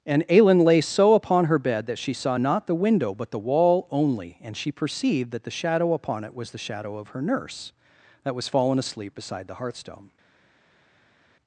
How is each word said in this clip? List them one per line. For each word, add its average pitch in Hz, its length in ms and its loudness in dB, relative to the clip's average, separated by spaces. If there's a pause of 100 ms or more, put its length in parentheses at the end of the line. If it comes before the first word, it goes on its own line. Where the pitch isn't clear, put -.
And 151 220 0
Ailinn 190 360 8
lay 165 180 6
so 208 320 4
upon 180 320 4
her 156 140 2
bed 117 260 -4
that 117 140 -8
she 135 140 -6
saw 127 240 -4
not 139 320 -2
the 175 80 -2
window, 170 380 0
but 110 180 -8
the 117 80 -6
wall 165 520 2
only, 127 500 -2
and 110 140 -12
she - 160 -6
perceived 143 600 -2
that 117 120 -8
the 131 80 -10
shadow 170 420 0
upon 117 300 -4
it 110 120 -12
was 120 160 -10
the 113 60 -14
shadow 107 400 -10
of 104 120 -14
her 131 120 -10
nurse, 175 520 -6 (500)
that 131 120 -4
was 123 120 -8
fallen 131 320 2
asleep 107 360 -8
beside 95 320 -10
the 95 80 -14
hearthstone. 101 560 -12 (1400)